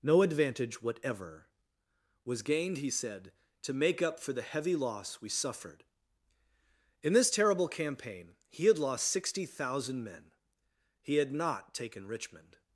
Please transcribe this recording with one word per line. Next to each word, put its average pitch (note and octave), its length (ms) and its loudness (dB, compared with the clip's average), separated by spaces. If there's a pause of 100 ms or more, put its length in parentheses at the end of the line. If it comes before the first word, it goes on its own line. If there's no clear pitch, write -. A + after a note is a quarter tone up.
"No D#3 180 8
advantage C#3+ 600 2
whatever G2 640 -6 (760)
was A#2+ 160 -4
gained," D#3+ 380 0
he C#3 100 -2
said, G2 440 -6 (280)
"to C#3 120 -6
make D#3+ 280 2
up D#3+ 180 0
for - 140 -6
the B2 80 -2
heavy D#3 340 -2
loss A#2 460 -4
we G#2+ 80 -10
suffered." - 540 -6 (1200)
In D#3+ 100 2
this A#3+ 180 6
terrible G3 360 4
campaign A#2+ 680 -8 (140)
he - 160 -4
had G#3+ 120 8
lost C3+ 300 -2
sixty F#3+ 380 -2
thousand C3 580 -4
men. D#2+ 300 -14 (680)
He C#3+ 140 -2
had C#3+ 160 2
not D3 420 -2
taken G#2 340 -10
Richmond. F2 500 -12 (180)